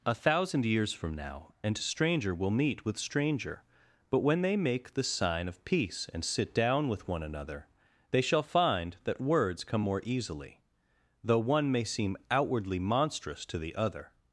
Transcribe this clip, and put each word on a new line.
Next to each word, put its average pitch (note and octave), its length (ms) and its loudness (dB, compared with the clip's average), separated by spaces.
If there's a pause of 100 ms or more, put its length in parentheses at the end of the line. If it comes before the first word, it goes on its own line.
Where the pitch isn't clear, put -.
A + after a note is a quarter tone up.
"A A#2 120 2
thousand D#3+ 500 2
years A2 280 2
from D#2+ 200 -4
now C#2+ 480 -10
and G#2+ 160 0
stranger D#3+ 560 0
will F#2 160 0
meet A#2+ 340 0
with G#2+ 140 -2
stranger, C#3+ 640 -2 (480)
but C3 120 2
when D3 200 2
they F#3+ 160 2
make B2+ 380 0
the C3+ 80 0
sign F2 440 0
of - 160 -10
peace - 480 -2
and E2 140 -6
sit - 320 -2
down C3 320 2
with G#2 220 -2
one E2+ 120 -2
another, D2 460 -8 (460)
they C3 80 6
shall D3+ 220 2
find A2 640 2
that - 140 -2
words B2+ 460 0
come A2 160 0
more G2 260 2
easily, G2+ 580 -6 (640)
though A#2 140 4
one C#3+ 320 2
may B2 140 2
seem G#2 340 -2 (140)
outwardly A2+ 480 0
monstrous A2 680 -2
to F2 140 -6
the D#2+ 160 -6
other. F#2+ 380 -4 (180)